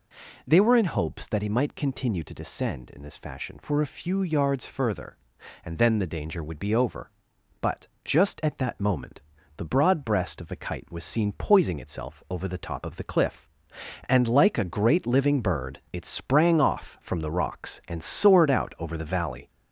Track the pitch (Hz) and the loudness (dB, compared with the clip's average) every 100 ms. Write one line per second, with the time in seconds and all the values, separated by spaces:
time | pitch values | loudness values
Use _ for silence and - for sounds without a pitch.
0 | _ - - - - 160 214 240 190 110 | _ -20 -20 -18 4 4 6 4 4 0
1 | 80 - - 104 104 110 147 - 139 - | -2 -4 -4 -2 0 0 0 -2 -4 0
2 | 127 92 78 78 80 - 123 71 60 - | -2 -2 -4 -8 -6 -4 -2 -4 -10 -14
3 | 73 - - 65 - - - 147 151 - | -12 -12 -12 -10 -12 -12 -2 -2 -2 -4
4 | 170 196 185 151 139 135 - - 123 80 | -4 -2 0 2 2 0 -4 -2 -2 -2
5 | - _ _ _ - - 85 82 117 110 | -8 _ _ _ -20 -12 -8 2 2 4
6 | 90 82 76 85 78 76 101 113 123 - | 0 -2 -4 -6 -6 -4 0 0 0 -4
7 | - _ _ _ _ _ - - - _ | -14 _ _ _ _ _ -4 -4 -12 _
8 | - 151 196 - 151 - 127 - 101 76 | 0 2 2 0 -4 -2 -4 0 0 0
9 | 60 - _ _ _ - 82 131 160 175 | -6 -16 _ _ _ -10 -2 2 4 2
10 | 123 101 87 - 80 - - 67 - 85 | 0 0 0 -8 -10 -8 -6 -8 -6 -6
11 | - 117 104 - - 202 117 78 60 - | -2 0 -2 -2 4 4 4 -2 -6 -8
12 | 62 - - 90 90 87 - 69 82 - | -8 -12 -8 -4 -4 -6 -6 -6 -6 -8
13 | - - 98 - - _ _ - - - | -4 0 -2 -4 -20 _ _ -18 -16 -14
14 | - 127 120 127 208 - 92 104 110 170 | 0 2 4 4 4 2 -2 2 2 2
15 | - 131 135 143 98 76 65 67 _ 87 | 2 2 2 0 0 0 -4 -10 _ -6
16 | - - - 139 170 165 123 69 - - | -4 -4 2 4 4 4 2 0 -8 -18
17 | - 90 78 85 71 - - - - 85 | -4 -2 0 0 -2 -4 -12 -12 -6 -4
18 | - - 202 185 147 120 60 - 82 80 | 0 4 6 6 6 2 0 -6 -6 -4
19 | 78 90 82 62 - _ _ | -2 -2 -2 -6 -14 _ _